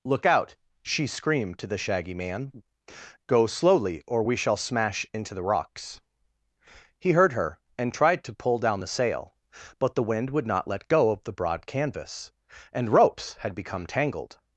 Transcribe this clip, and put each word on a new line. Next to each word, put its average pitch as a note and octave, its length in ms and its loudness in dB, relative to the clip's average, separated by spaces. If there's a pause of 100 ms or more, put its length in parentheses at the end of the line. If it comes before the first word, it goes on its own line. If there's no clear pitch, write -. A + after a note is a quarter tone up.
"Look C3 220 0
out!" D#3+ 300 4 (260)
she - 240 -2
screamed A#2+ 540 -2
to A2 80 -8
the G2 100 -4
shaggy F#2 380 -4
man. G2+ 480 -8 (640)
"Go A#2 180 6
slowly, A2 640 2
or A#2 160 0
we A#2 160 0
shall A2 180 0
smash A2 580 -2
into G#2+ 200 -8
the F#2 80 -6
rocks." - 580 -2 (960)
He F3+ 140 2
heard E3 220 6
her, E2+ 260 -2 (180)
and B2 140 -2
tried D#3+ 320 2
to A2+ 100 -12
pull A#2+ 260 0
down G#2+ 200 0
the F#2+ 80 -6
sail; G2+ 480 -2 (460)
but C3 160 0
the B2+ 80 2
wind A2+ 260 -2
would C#3 160 -2
not G2 220 -2
let G2 180 -6
go D3 240 4
of G#2 140 -4
the G#2+ 80 -10
broad E2+ 340 -4
canvas B2+ 640 -8 (420)
and A#2+ 180 -2
ropes - 500 4
had G2 160 -8
become F#2 320 -10
tangled. A#2+ 500 -6 (180)